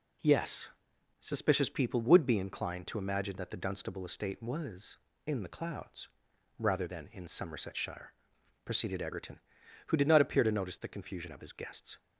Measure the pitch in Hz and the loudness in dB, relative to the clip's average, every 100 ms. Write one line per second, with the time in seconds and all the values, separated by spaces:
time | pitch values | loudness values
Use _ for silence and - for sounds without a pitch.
0 | _ _ 151 135 - - - _ _ _ | _ _ 4 4 4 -4 -4 _ _ _
1 | _ _ - 156 - 143 139 - 123 123 | _ _ -6 0 2 4 2 0 0 0
2 | 117 175 127 107 95 - 92 90 90 107 | 8 8 8 2 0 -4 -4 -4 -6 -4
3 | 98 98 98 92 92 98 98 98 - 92 | 0 0 -2 -6 -6 -4 -4 -4 -6 -6
4 | 90 - 98 95 113 156 143 92 - - | -8 -4 -4 -4 -6 -6 -6 -8 -12 -12
5 | _ _ - 139 90 - 165 117 - - | _ _ -6 -4 -6 -6 -6 -6 -10 -14
6 | - _ _ _ _ - 107 92 87 85 | -18 _ _ _ _ 0 0 2 -2 -4
7 | 76 95 87 - 85 78 - - - - | -8 -10 -6 -4 -4 -6 -6 -6 -6 -8
8 | - _ _ _ _ _ - 117 107 92 | -16 _ _ _ _ _ -4 -2 -2 -2
9 | 80 85 - - _ _ - - - 147 | -4 -6 -10 -16 _ _ -20 -20 -2 2
10 | 143 160 - 143 110 104 92 - - 101 | 8 8 8 4 4 2 -2 -4 -6 -8
11 | - 90 82 71 - - - - - - | -8 -8 -8 -10 -12 -10 -10 -10 -12 -16
12 | _ | _